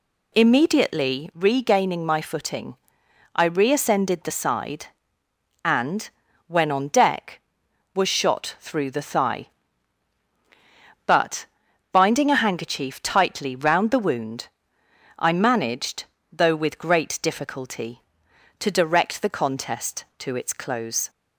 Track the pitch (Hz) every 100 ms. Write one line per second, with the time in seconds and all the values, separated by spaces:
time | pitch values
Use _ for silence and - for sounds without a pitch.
0 | _ _ _ 226 226 254 330 302 - 160
1 | 135 131 160 165 196 254 233 196 190 175
2 | 160 156 - 156 - - - 123 _ _
3 | _ _ _ - 170 170 226 285 - 196
4 | 190 170 - - 151 117 65 151 - _
5 | _ _ _ _ _ _ 170 139 123 202
6 | - _ _ _ _ 170 156 139 143 254
7 | 208 - - - _ _ _ _ _ 185
8 | 190 - 180 - - - - 160 139 143
9 | - 160 123 - - _ _ _ _ _
10 | _ _ _ _ _ _ _ _ - _
11 | - 165 - - - _ _ _ _ 185
12 | 190 240 294 277 220 175 165 - 135 -
13 | - 202 180 - 139 127 151 170 220 262
14 | 190 120 110 117 - _ _ _ _ _
15 | _ - 165 170 226 240 120 123 - -
16 | - _ _ 156 165 160 156 - 165 170
17 | - - 160 - 143 139 131 - 117 120
18 | _ _ _ _ _ _ 214 185 160 170
19 | - - 208 - 143 135 - 120 - -
20 | - _ - 123 - - - 120 113 -
21 | - _ _